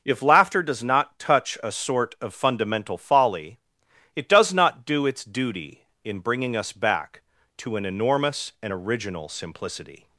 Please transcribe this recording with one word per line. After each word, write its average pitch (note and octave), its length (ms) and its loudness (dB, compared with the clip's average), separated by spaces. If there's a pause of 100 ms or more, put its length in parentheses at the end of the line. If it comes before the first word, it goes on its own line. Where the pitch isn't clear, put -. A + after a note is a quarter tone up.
If C3 200 -2
laughter F3+ 400 6
does B2+ 200 -4
not C3 360 0
touch - 420 2
a G#2+ 100 -6
sort B2 500 -4
of G#2+ 120 -8
fundamental G#2+ 640 -2
folly, A#2 600 0 (560)
it D3 120 -8
does G#3 240 6
not F3 320 2
do D3 220 -2
its C3+ 180 -4
duty G2+ 600 -8 (180)
in G#2 160 -8
bringing B2 360 -4
us G#2 180 -4
back G2+ 480 -2 (360)
to A2+ 180 -8
an G2+ 100 -4
enormous C3+ 680 -2 (100)
and G#2 100 -6
original F#2+ 560 -6
simplicity. D#2+ 800 -12 (100)